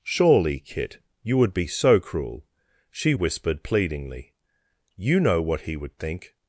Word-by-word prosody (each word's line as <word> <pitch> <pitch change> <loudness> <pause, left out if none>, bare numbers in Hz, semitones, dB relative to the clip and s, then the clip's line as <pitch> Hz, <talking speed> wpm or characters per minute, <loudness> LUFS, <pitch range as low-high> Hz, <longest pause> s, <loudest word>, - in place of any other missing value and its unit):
Surely, 70 -3 +4
Kit, 70 - -8 0.2
you 125 +4 0
would 120 -7 +4
be 90 -2 -2
so - - +5
cruel!" - - -8 0.4
she - - +1
whispered 80 -1 -2
pleadingly. 75 - -3 0.6
"You 145 - +2
know 90 - +3
what 80 0 -2
he 80 - -7
would 75 -1 -11
think. 80 +3 -9
80 Hz, 150 wpm, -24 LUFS, 75-105 Hz, 0.6 s, so